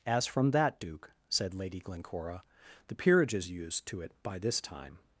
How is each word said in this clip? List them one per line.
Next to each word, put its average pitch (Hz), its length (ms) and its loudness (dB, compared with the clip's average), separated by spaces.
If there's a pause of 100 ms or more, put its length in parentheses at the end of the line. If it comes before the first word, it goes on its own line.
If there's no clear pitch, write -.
"As 120 200 2
from 135 260 4
that, 147 280 2
duke," 80 320 -10 (180)
said 95 240 0
Lady 95 260 -6
Glencora, 87 640 -8 (460)
"the - 80 -8
peerage 180 380 6
is 90 180 -2
used 85 360 -8
to 92 140 -6
it 82 100 -10 (120)
by 95 160 -6
this 110 200 -2
time." 71 400 -12 (200)